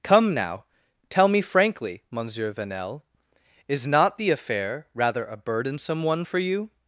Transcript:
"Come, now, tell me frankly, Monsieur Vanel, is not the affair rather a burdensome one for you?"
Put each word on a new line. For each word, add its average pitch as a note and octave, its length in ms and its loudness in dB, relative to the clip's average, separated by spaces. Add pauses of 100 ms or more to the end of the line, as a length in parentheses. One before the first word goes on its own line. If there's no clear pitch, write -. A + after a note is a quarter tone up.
"Come, G#3+ 300 6
now, G2 320 -4 (440)
tell F#3+ 180 4
me G3+ 140 4
frankly, F#3 680 0
Monsieur A2+ 400 -4
Vanel, G2+ 520 -8 (640)
is C3+ 200 0
not D3+ 300 4
the G#3 140 0
affair A#2 640 -4
rather A#2+ 320 0
a A2 120 -12
burdensome C3+ 680 -2
one D#3+ 220 0
for F3+ 160 -4
you?" G3 320 -4 (160)